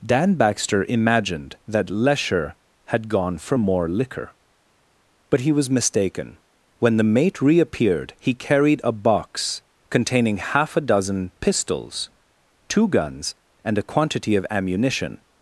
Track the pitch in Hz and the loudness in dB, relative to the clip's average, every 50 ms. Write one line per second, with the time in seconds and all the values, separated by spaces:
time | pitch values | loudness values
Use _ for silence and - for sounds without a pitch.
0 | - 113 120 131 170 202 190 139 117 107 101 - - - 107 98 92 - 120 117 | 0 2 2 2 4 2 2 4 4 2 2 0 -2 0 0 0 0 0 0 2
1 | 113 113 117 117 104 95 90 78 69 67 - _ _ - 107 107 95 - 92 104 | 2 4 4 2 2 0 -6 -6 -8 -14 -18 _ _ -4 -2 -2 -2 -2 -2 0
2 | 117 139 143 135 - - 107 87 76 73 - _ _ _ _ _ _ - - 113 | 2 2 2 0 -2 -2 -2 -2 -2 -4 -10 _ _ _ _ _ _ -4 -4 -4
3 | 110 110 110 98 90 90 90 82 - - 139 127 107 95 95 90 85 82 87 107 | -2 0 -2 0 0 -2 -4 -6 -4 -2 -2 0 2 2 2 0 0 -2 -2 -4
4 | 131 - - - - - _ _ _ _ _ _ _ _ _ _ _ _ _ _ | -4 -4 -6 -12 -12 -12 _ _ _ _ _ _ _ _ _ _ _ _ _ _
5 | _ _ _ _ _ _ 147 127 123 156 147 147 139 127 135 123 - - - 107 | _ _ _ _ _ _ -2 0 2 0 0 0 0 2 0 0 0 0 0 0
6 | 98 90 - - 67 60 - _ _ _ _ _ _ _ _ _ 120 117 113 110 | -2 -2 -4 -8 -12 -12 -16 _ _ _ _ _ _ _ _ _ 2 2 4 4
7 | 110 110 107 120 156 190 - - 135 143 165 170 160 - - - 120 101 87 73 | 4 4 4 4 2 2 0 2 2 4 4 4 2 0 0 0 2 2 2 0
8 | 65 - - _ - 135 123 - - - 147 139 147 151 151 151 - 120 113 104 | -4 -10 -16 _ -2 -2 -2 -2 0 0 2 4 4 2 2 2 0 -4 -4 0
9 | 101 117 107 90 78 _ - - - - - - _ _ _ _ _ _ - 131 | 2 2 2 2 -2 _ -10 -8 -6 -6 -8 -10 _ _ _ _ _ _ -2 0
10 | 113 - 127 123 117 110 104 92 - - - 143 151 - - 170 147 120 107 101 | 0 2 0 0 2 0 0 -4 -6 -2 0 0 0 0 -2 -2 0 2 2 2
11 | 98 98 98 95 92 90 _ _ - 202 190 - - - 87 65 57 60 - - | 2 -2 -4 -4 -4 -6 _ _ -2 -2 0 0 -4 -4 -6 -6 -6 -10 -10 -12
12 | - - _ _ _ _ _ _ _ _ _ _ _ _ - 202 226 202 139 101 | -12 -12 _ _ _ _ _ _ _ _ _ _ _ _ 0 0 2 2 2 0
13 | 78 71 67 69 76 - - _ _ _ _ _ - 107 110 101 - - - 151 | 0 0 -8 -10 -10 -10 -12 _ _ _ _ _ -4 -2 -2 -2 -4 -2 0 0
14 | 156 160 - 123 - 113 104 98 92 - 107 101 95 92 90 95 120 135 127 - | 0 0 -2 -4 -2 0 0 0 0 -2 -4 -4 -2 -2 0 0 0 0 -2 -4
15 | 92 69 55 - _ _ _ _ | -6 -8 -10 -14 _ _ _ _